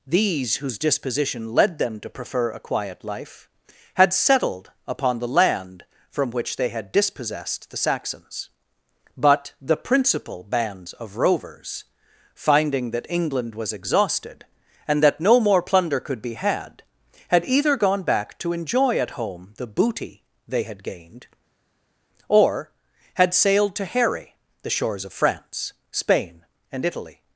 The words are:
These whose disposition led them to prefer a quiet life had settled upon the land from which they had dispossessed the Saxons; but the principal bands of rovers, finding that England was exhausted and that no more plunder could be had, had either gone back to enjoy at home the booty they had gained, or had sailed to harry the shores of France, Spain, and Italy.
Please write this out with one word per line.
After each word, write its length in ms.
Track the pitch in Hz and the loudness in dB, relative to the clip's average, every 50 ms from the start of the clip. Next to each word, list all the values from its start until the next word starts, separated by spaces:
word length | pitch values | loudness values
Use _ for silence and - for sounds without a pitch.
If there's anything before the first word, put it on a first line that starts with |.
| _ | _
These 520 | 131 147 202 220 208 175 143 127 113 - | 0 0 2 2 2 0 -2 -2 -2 -4
whose 200 | - 147 135 113 | -4 -4 -8 -6
disposition 760 | - - 156 - - - 135 113 135 147 139 - 123 113 113 113 | -2 0 0 0 0 -2 -4 -2 -2 -2 -2 -4 -6 -8 0 2
led 240 | 143 185 202 165 | 2 2 2 2
them 220 | 143 143 117 110 107 | -2 -4 -4 -4 -8
to 100 | - 110 | -12 -12
prefer 420 | _ - 123 - - 127 120 117 | _ -10 -12 -4 -2 -2 -2 -2
a 80 | 110 113 | -4 -8
quiet 440 | - - 131 110 104 98 92 _ - | -6 -4 -2 -2 -2 -4 -10 _ -8
life 440 | 104 101 107 147 - - - - _ _ _ _ - - - - _ _ | -8 -6 -6 -8 -12 -16 -20 -20 _ _ _ _ -20 -20 -20 -20 _ _
had 180 | - 185 180 - | 4 4 4 4
settled 580 | - - - 269 262 - 127 92 92 92 - _ _ _ | 0 2 2 2 2 2 -2 -4 -6 -12 -18 _ _ _
upon 320 | - 127 - 139 127 123 117 | -10 -6 -2 -2 -2 0 -2
the 80 | 120 | -4
land 560 | 120 131 165 185 170 120 98 95 92 92 87 - _ _ _ _ _ | 0 4 4 4 4 2 -2 -4 -10 -16 -20 -20 _ _ _ _ _
from 220 | - - 139 123 | -4 -2 -2 0
which 240 | 113 123 117 - - | -2 -4 -4 -4 -4
they 140 | - 131 117 | -2 -2 -2
had 220 | 110 113 101 98 | -2 -4 -8 0
dispossessed 800 | - 196 202 - _ - 123 101 104 87 87 - - - - _ | 0 0 0 0 _ -8 -8 -8 -8 -8 -6 -6 -8 -8 -10 _
the 80 | - | -6
Saxons; 720 | - - 156 139 127 - - - 82 _ _ - - - - _ _ _ _ _ _ _ _ _ _ _ _ _ | -4 -2 -2 -2 -2 -4 -8 -10 -10 _ _ -12 -12 -12 -14 _ _ _ _ _ _ _ _ _ _ _ _ _
but 380 | 131 120 147 143 - - - _ _ | 2 4 4 4 4 2 -16 _ _
the 160 | 135 131 160 | 0 0 0
principal 680 | - - - 247 277 254 - - 147 - - 98 90 92 | 0 2 0 0 2 2 0 -2 -2 -4 -8 -12 -12 -6
bands 500 | 98 117 120 117 107 98 92 90 - - | -4 -2 -2 -2 -2 -6 -10 -14 -16 -12
of 240 | - 117 101 98 | -12 -12 -10 -2
rovers, 680 | 110 139 180 185 139 - 82 76 82 - - - - - _ _ _ _ _ _ _ _ _ _ | 0 2 2 2 2 -2 -10 -16 -14 -12 -12 -12 -12 -12 _ _ _ _ _ _ _ _ _ _
finding 560 | - - 151 143 151 156 151 135 131 123 117 | -2 2 4 4 4 4 2 0 -2 -2 -2
that 140 | 107 120 - - | -4 -6 -6 -4
England 440 | 175 175 170 156 135 131 117 117 104 | -4 -2 -2 0 -2 -2 -4 -4 -6
was 180 | 110 113 101 | -6 -6 -6
exhausted 720 | 110 98 90 - 151 190 208 170 - - - 85 - _ - _ _ _ _ _ _ _ _ | -6 -8 -4 0 2 2 2 2 -2 -6 -6 -10 -16 _ -20 _ _ _ _ _ _ _ _
and 160 | - 151 151 147 | -2 2 6 6
that 180 | 147 - - | 4 4 4
no 180 | 160 196 240 254 | 4 6 6 6
more 220 | 220 208 202 180 | 6 4 4 2
plunder 380 | 175 - - 190 180 160 147 127 | 2 4 2 2 4 2 -2 -4
could 220 | - - 131 110 | -2 -4 -6 -6
be 120 | 117 120 113 | -4 -8 -8
had, 480 | - - 208 160 92 - - - - _ _ _ _ _ _ _ - - | -2 -2 -2 -2 -2 -6 -12 -18 -20 _ _ _ _ _ _ _ -20 -2
had 180 | _ 175 175 - | _ 2 2 4
either 300 | - 254 277 277 302 285 | 2 0 2 2 2 2
gone 240 | 226 208 190 196 196 | 2 2 2 2 0
back 360 | 175 143 117 104 104 - - _ | 0 0 0 0 0 -6 -12 _
to 140 | - 170 170 | -4 -4 -4
enjoy 440 | 170 165 143 226 254 269 262 208 | -4 -4 -2 2 2 2 2 2
at 140 | 151 127 - | 0 0 -2
home 420 | - - 117 104 90 87 90 98 - | -2 -4 -4 -4 -4 -10 -14 -18 -10
the 100 | - 127 | -10 -10
booty 560 | 113 104 - 214 240 220 - 127 85 76 _ _ _ _ _ _ | -4 2 2 2 2 2 -4 -8 -10 -12 _ _ _ _ _ _
they 160 | - 123 120 107 | -4 -2 -2 -2
had 200 | 110 107 104 - | -2 -8 -8 -8
gained, 440 | 113 95 87 82 85 95 123 - _ _ _ _ _ _ _ _ _ _ _ _ _ _ _ _ _ _ _ _ | -10 -10 -10 -14 -18 -20 -20 -20 _ _ _ _ _ _ _ _ _ _ _ _ _ _ _ _ _ _ _ _
or 420 | _ 208 214 185 107 98 120 156 _ _ _ _ _ _ _ _ _ _ | _ 6 6 6 6 2 -2 -8 _ _ _ _ _ _ _ _ _ _
had 200 | - 185 175 - | 2 2 4 4
sailed 400 | - - 196 196 202 208 202 190 | 2 2 4 4 2 2 0 -2
to 120 | - 196 | -6 -8
harry 520 | 175 - 247 247 185 92 82 76 - _ _ _ _ _ _ | -2 0 0 0 0 -2 -4 -10 -16 _ _ _ _ _ _
the 80 | _ 127 | _ -6
shores 340 | - - 135 113 104 95 95 | -4 -2 -2 -2 -2 -4 -8
of 80 | 95 | -12
France, 600 | - - 151 139 92 80 _ _ - - - - _ _ _ _ | -4 0 0 0 0 -2 _ _ -10 -10 -10 -10 _ _ _ _
Spain, 520 | - - - - 190 147 104 82 82 82 _ _ _ _ _ _ | -8 -6 2 2 2 2 2 -4 -14 -20 _ _ _ _ _ _
and 120 | - 131 131 | -8 -4 -4
Italy. 380 | 170 - 123 90 82 76 _ _ _ _ | -4 -4 -6 -10 -10 -16 _ _ _ _